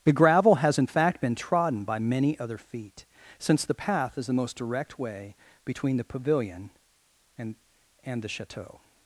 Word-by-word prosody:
The 155 - +6
gravel 165 +8 +8
has, 150 -4 +2
in 130 - +3
fact, 165 +4 +2
been 120 -3 0
trodden 160 - 0
by 110 +2 -4
many 130 +6 0
other 115 -2 -7
feet, 105 -3 -15 0.3
since 155 -2 +2
the 150 - -2
path 195 -7 -2
is 135 - -6
the 130 - -2
most 125 -1 -1
direct 125 +4 -6
way 100 -6 -9 0.3
between 130 0 -2
the 120 - -3
pavilion 120 -9 -3 0.7
and 110 -2 -10 0.5
and 125 -3 -7
the 105 - -8
chateau. - - -11
130 Hz, 170 wpm, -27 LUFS, 115-150 Hz, 0.7 s, gravel